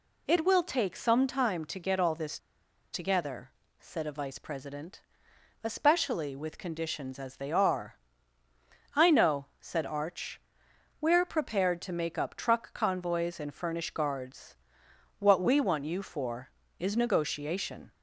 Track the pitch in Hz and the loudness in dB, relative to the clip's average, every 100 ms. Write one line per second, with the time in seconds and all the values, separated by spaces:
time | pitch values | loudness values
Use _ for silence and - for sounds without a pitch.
0 | _ _ - 330 320 370 - 262 196 - | _ _ 0 2 4 2 2 -2 -2 0
1 | - 240 262 269 240 175 151 190 190 190 | 2 2 2 0 0 -2 -6 -6 -2 2
2 | 175 160 156 - _ _ _ _ _ - | 0 0 -6 -8 _ _ _ _ _ -8
3 | 170 190 147 113 123 _ _ _ - 165 | 0 0 0 -8 -12 _ _ _ -8 -4
4 | 151 143 139 - - 139 143 143 170 - | -4 -4 -6 -8 -8 -8 -6 -10 -10 -14
5 | _ _ _ _ _ _ 226 - 294 339 | _ _ _ _ _ _ -8 2 4 4
6 | - 202 147 135 156 - 180 160 160 - | 0 -2 -2 -6 -8 -6 -6 -4 -6 -4
7 | 131 131 135 - 139 170 196 131 107 _ | -8 -8 -10 -8 -2 2 2 0 -6 _
8 | _ _ _ _ _ _ _ _ _ - | _ _ _ _ _ _ _ _ _ 4
9 | 349 285 175 143 139 _ - 170 151 151 | 6 6 6 2 -4 _ -4 -2 -2 -2
10 | 160 - - - _ _ _ _ _ _ | -4 -6 -12 -12 _ _ _ _ _ _
11 | 311 349 359 320 - 214 185 175 - 170 | 2 2 2 -2 0 0 2 0 -4 -2
12 | 170 165 139 - - 226 - - 202 185 | -2 -2 -4 -2 2 2 0 -2 0 0
13 | 175 170 170 170 147 - 170 165 160 - | -2 0 -2 -4 -8 -4 -4 -2 -4 -2
14 | 147 139 131 - - _ _ _ _ - | -2 -2 -8 -14 -20 _ _ _ _ -20
15 | _ _ 202 180 185 285 226 151 147 180 | _ _ 4 6 6 4 2 0 -2 -4
16 | 196 156 123 120 - _ _ _ 190 214 | -4 -4 -4 -4 -10 _ _ _ -2 0
17 | 233 180 151 - 147 190 - 104 90 _ | 2 2 0 -4 -4 -4 -6 -10 -14 _